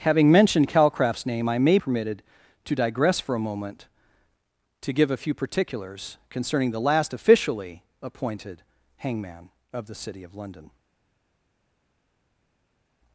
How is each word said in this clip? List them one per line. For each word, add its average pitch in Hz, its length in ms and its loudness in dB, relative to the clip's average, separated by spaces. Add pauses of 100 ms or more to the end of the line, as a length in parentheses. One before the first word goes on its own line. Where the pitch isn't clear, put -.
Having 156 300 6
mentioned 175 360 6
Calcraft's 143 600 2
name, 117 200 -2
I 117 120 0
may 156 180 4
permitted 113 480 -2 (440)
to 151 100 -4
digress 127 440 0
for 135 140 -6
a 113 60 -2
moment 101 480 -8 (920)
to 135 120 -6
give 143 160 2
a 131 80 -2
few 151 160 -6
particulars 98 840 -6 (120)
concerning 127 400 -2
the 110 100 -6
last 147 340 0
officially 107 680 2 (180)
appointed 110 600 -10 (360)
hangman 92 520 -8 (240)
of 113 140 -8
the 110 80 -14
city 98 260 -12
of 90 140 -18
London. 90 340 -14 (2500)